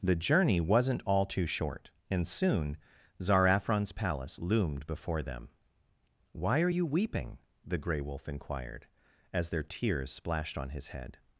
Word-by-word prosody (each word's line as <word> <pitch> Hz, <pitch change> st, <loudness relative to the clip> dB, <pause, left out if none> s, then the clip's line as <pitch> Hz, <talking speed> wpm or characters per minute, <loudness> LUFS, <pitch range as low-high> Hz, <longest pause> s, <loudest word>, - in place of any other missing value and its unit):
The 90 Hz, -1 st, +4 dB
journey 140 Hz, -, +4 dB
wasn't 115 Hz, +10 st, +3 dB
all 100 Hz, -1 st, +3 dB
too 95 Hz, -2 st, -1 dB
short, -, -, -3 dB, 0.2 s
and 90 Hz, -3 st, +1 dB
soon 85 Hz, -, +1 dB, 0.4 s
Tsar 95 Hz, 0 st, +5 dB
Afron's 100 Hz, +1 st, +3 dB
palace 80 Hz, -11 st, -3 dB
loomed 85 Hz, -7 st, 0 dB
before 80 Hz, 0 st, -3 dB
them. -, -, -9 dB, 0.8 s
"Why 95 Hz, -, +1 dB
are 180 Hz, -, +4 dB
you 175 Hz, 0 st, +2 dB
weeping?" 170 Hz, +9 st, -1 dB, 0.3 s
the 90 Hz, -1 st, -2 dB
Grey 75 Hz, -1 st, -2 dB
Wolf 70 Hz, -1 st, -8 dB
inquired, 70 Hz, -3 st, -8 dB, 0.4 s
as 85 Hz, -2 st, -1 dB
their 80 Hz, -3 st, -1 dB
tears 75 Hz, -, -2 dB
splashed 80 Hz, +1 st, -3 dB
on 70 Hz, -2 st, -5 dB
his 70 Hz, -1 st, -7 dB
head. -, -, -11 dB
85 Hz, 155 wpm, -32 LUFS, 75-105 Hz, 0.8 s, Tsar